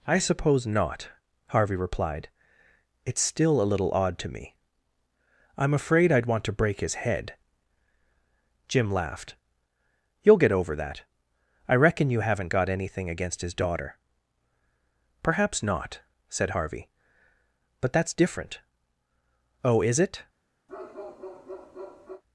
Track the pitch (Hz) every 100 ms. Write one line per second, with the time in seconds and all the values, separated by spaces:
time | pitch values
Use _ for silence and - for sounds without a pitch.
0 | - 180 - 170 156 139 120 107 82 -
1 | - - _ _ _ 117 101 92 90 -
2 | 85 78 - _ _ _ _ _ _ _
3 | - - - - 160 139 101 98 92 95
4 | 95 90 85 55 65 _ _ _ _ _
5 | _ _ _ _ _ - 139 147 - 160
6 | 175 131 117 113 - 101 107 98 85 -
7 | 123 78 - - _ _ _ _ _ _
8 | _ _ _ _ _ _ - 131 107 95
9 | 78 - - - _ _ _ _ _ _
10 | _ _ 202 214 127 95 82 76 73 -
11 | - _ _ _ _ _ - 127 160 -
12 | 143 120 104 101 87 98 90 95 95 -
13 | 90 85 90 - 87 - 92 82 69 -
14 | _ _ _ _ _ _ _ _ _ _
15 | _ _ - 165 208 - 107 85 - -
16 | _ _ _ - - 92 80 58 - _
17 | _ _ _ _ _ _ _ _ 127 165
18 | 165 - 175 - 78 - _ _ _ _
19 | _ _ _ _ _ _ 127 113 98 127
20 | 190 - - _ _ _ _ - - 381
21 | 403 - - - - - - 185 190 -
22 | - 95 _